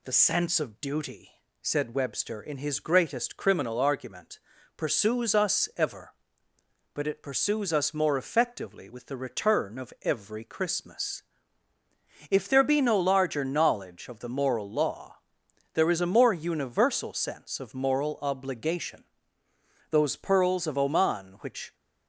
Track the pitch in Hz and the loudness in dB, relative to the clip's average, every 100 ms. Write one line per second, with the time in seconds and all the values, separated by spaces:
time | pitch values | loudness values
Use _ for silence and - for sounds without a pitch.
0 | - - - 170 170 - 131 107 139 151 | 0 2 2 2 0 -2 -4 -6 -4 -4
1 | 143 101 - _ _ _ - 151 131 123 | -4 -12 -20 _ _ _ -2 -2 0 -2
2 | 127 - - 110 143 135 147 139 - 175 | -2 -4 -6 -8 -8 -6 -4 -4 2 2
3 | 170 131 - - 190 185 123 113 139 143 | 2 -4 -8 -2 0 2 0 2 2 0
4 | 110 92 - - _ _ _ - 156 - | -6 -14 -18 -20 _ _ _ -8 -2 0
5 | 214 247 233 214 208 - - - 151 104 | 2 0 2 2 2 0 -4 0 -2 -2
6 | 87 _ _ _ _ _ _ _ _ - | -16 _ _ _ _ _ _ _ _ -6
7 | 147 143 143 131 190 214 196 156 - 151 | -6 -6 -8 -4 -2 -2 0 -2 -2 0
8 | 156 139 - - - - 107 95 98 123 | 0 0 0 0 0 -4 -10 -10 -14 -16
9 | - 131 127 - 214 196 101 120 127 - | -10 -8 -6 0 2 2 0 -8 -10 -4
10 | 185 123 101 107 113 - 180 - - - | -2 -2 -4 -10 -10 -6 -4 -4 -8 -10
11 | - - _ _ _ _ _ _ _ _ | -8 -8 _ _ _ _ _ _ _ _
12 | _ - - 190 - 269 254 302 254 208 | _ -20 0 0 4 4 4 2 4 2
13 | 180 190 180 147 135 143 160 107 95 87 | 4 4 2 0 0 4 4 4 -4 -12
14 | - 113 120 131 139 117 101 117 156 - | -14 -10 -6 0 2 2 -2 0 0 -2
15 | 151 - _ _ _ _ _ - 160 170 | -12 -18 _ _ _ _ _ 2 2 2
16 | 175 208 247 175 165 160 131 123 262 - | 4 6 6 4 -2 -2 -2 2 2 2
17 | 113 - - - - - 120 131 135 131 | -6 -6 -6 -8 -10 -10 -8 -2 0 2
18 | 151 151 143 135 135 123 156 175 - - | 0 -2 -4 -4 -6 -2 -2 -2 -6 -12
19 | _ _ _ _ _ _ _ _ _ 151 | _ _ _ _ _ _ _ _ _ 2
20 | 147 - - 196 180 185 160 135 139 165 | 2 -2 2 4 4 0 -2 0 2 2
21 | 185 107 95 98 135 - - _ _ _ | 2 0 -8 -12 -10 -10 -14 _ _ _